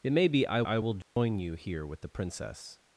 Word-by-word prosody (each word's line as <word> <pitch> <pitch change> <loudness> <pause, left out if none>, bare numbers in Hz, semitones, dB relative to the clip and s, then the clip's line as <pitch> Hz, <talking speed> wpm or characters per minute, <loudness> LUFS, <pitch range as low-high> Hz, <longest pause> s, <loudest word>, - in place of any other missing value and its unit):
It 130 - +1
may 170 +5 +7
be 140 -5 +4
I 115 +1 +3
I 110 0 +2
will 115 0 0
join 110 +3 0
you 85 -3 -5
here 80 -2 -6
with 75 +1 -11
the - - -10
princess. - - -8
110 Hz, 245 wpm, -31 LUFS, 90-120 Hz, -, may